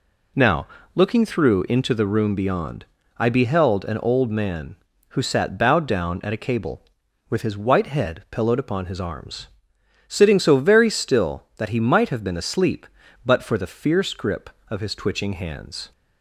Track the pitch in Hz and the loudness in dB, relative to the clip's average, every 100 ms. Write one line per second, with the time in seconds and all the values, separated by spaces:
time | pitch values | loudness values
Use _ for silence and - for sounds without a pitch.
0 | _ _ _ - 120 76 - - - - | _ _ _ 2 4 2 -6 -18 -8 0
1 | 190 233 220 - 139 95 - 123 - 113 | 2 2 0 2 4 4 2 0 0 0
2 | 101 107 107 98 98 90 73 57 - _ | 0 2 0 0 -2 -2 -6 -10 -18 _
3 | _ - 117 123 120 165 147 101 - 107 | _ -4 0 2 2 4 4 2 -2 -4
4 | 117 127 123 107 101 85 69 - _ _ | 0 0 0 -2 -2 -4 -8 -16 _ _
5 | _ - - 120 90 95 117 160 143 95 | _ -6 -2 -2 -2 0 2 2 0 -2
6 | 85 90 104 110 - 120 73 - _ _ | -2 -4 -6 -6 -4 -4 -4 -10 _ _
7 | _ _ _ 117 113 101 104 156 220 143 | _ _ _ -4 -4 -4 2 2 2 -4
8 | 90 82 - - 113 120 - 98 90 92 | -4 -8 -10 -2 0 0 -2 -6 -6 -6
9 | 90 69 - - - _ _ _ _ _ | -8 -8 -12 -16 -18 _ _ _ _ _
10 | _ - 202 196 175 135 151 220 226 - | _ 4 6 6 4 4 6 6 4 0
11 | - 127 82 67 _ - 107 113 113 185 | 0 2 2 -4 _ -10 -4 0 2 2
12 | 233 123 95 87 - - 180 - - _ | 0 -4 -4 -6 -4 -2 -2 -2 -12 _
13 | - _ 123 123 - 110 90 - 143 175 | -20 _ 2 2 2 -4 -4 -4 0 0
14 | - - 110 87 - _ _ 104 104 - | -2 -4 -4 -4 -8 _ _ -8 -8 -6
15 | 101 - 101 85 85 71 - - - _ | -6 -4 -6 -6 -8 -10 -12 -14 -16 _
16 | _ _ | _ _